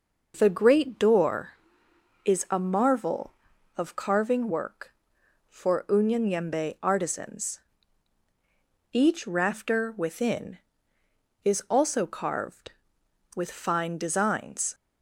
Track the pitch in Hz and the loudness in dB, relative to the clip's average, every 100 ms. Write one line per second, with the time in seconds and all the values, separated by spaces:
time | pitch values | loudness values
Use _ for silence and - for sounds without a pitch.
0 | _ _ _ - 208 175 220 294 262 214 | _ _ _ 2 2 6 6 6 2 2
1 | 208 226 151 104 - - _ _ _ _ | 4 6 4 -2 -8 -20 _ _ _ _
2 | _ _ - 185 - 190 185 190 254 254 | _ _ 0 0 0 -4 0 2 2 2
3 | 165 - - _ _ _ _ - 170 - | -2 -4 -8 _ _ _ _ -8 -8 -6
4 | - 202 220 247 233 160 - _ - _ | 0 0 2 -2 0 -4 -6 _ -20 _
5 | _ _ _ _ _ - 185 175 - 202 | _ _ _ _ _ -4 0 0 2 2
6 | 214 233 220 175 170 160 156 - 185 196 | 2 2 0 -2 -2 -2 -4 -2 0 0
7 | 170 - - - - - _ _ _ _ | 0 -6 -10 -10 -10 -10 _ _ _ _
8 | _ _ _ _ _ _ _ _ _ 233 | _ _ _ _ _ _ _ _ _ 2
9 | 294 339 - 175 185 220 - 226 226 220 | 2 2 -4 0 0 -2 -2 -2 -2 -4
10 | 240 - 240 175 - 180 _ _ _ _ | -4 -2 -2 -2 -6 -16 _ _ _ _
11 | _ _ _ _ 202 202 - 240 208 247 | _ _ _ _ -2 -2 0 0 2 -2
12 | 170 - 156 143 - - - _ _ _ | -4 -6 -6 -6 -8 -12 -20 _ _ _
13 | _ _ _ - 175 - - 170 170 165 | _ _ _ -8 -8 -6 -2 -2 -2 -6
14 | 170 190 214 175 - - - - _ _ | -4 0 0 -2 -6 -8 -8 -8 _ _